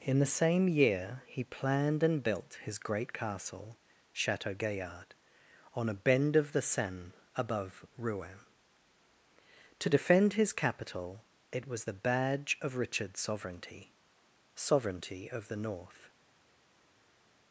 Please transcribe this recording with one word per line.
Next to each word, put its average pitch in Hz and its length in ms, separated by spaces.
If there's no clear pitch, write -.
In 135 140
the 143 80
same 175 420
year 120 600
he - 160
planned 143 580
and 160 220
built - 400
his 104 160
great 110 340
castle. 101 640
Chateau 104 400
Gaillard, 95 640
on 117 140
a 107 60
bend 131 420
of 147 160
the 143 100
Seine 92 520
above 110 480
Rouen, 98 420
to - 100
defend 185 440
his 208 180
capital 101 720
It 127 120
was 123 200
the 107 100
badge 131 680
of 127 160
Richard's 107 420
sovereignty 92 760
sovereignty 101 760
of 113 200
the 110 80
north. 98 520